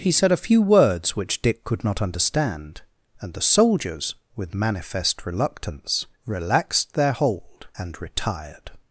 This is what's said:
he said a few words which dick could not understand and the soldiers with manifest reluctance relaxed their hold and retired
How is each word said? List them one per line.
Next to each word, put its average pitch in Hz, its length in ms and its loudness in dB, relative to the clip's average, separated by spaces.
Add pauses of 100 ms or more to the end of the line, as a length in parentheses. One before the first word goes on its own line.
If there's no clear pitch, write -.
he 185 100 2
said 180 200 4
a 175 60 4
few 226 260 4
words 147 520 4
which - 280 -4
dick 113 200 0
could - 200 -4
not 104 180 0
understand 85 800 -4 (380)
and 87 160 -10
the 92 40 -8
soldiers 175 760 2 (200)
with 95 200 -8
manifest 98 720 -4
reluctance - 800 -4 (200)
relaxed 104 680 -2
their 143 180 2
hold 123 560 -2 (140)
and 87 200 -8
retired 78 800 -8 (140)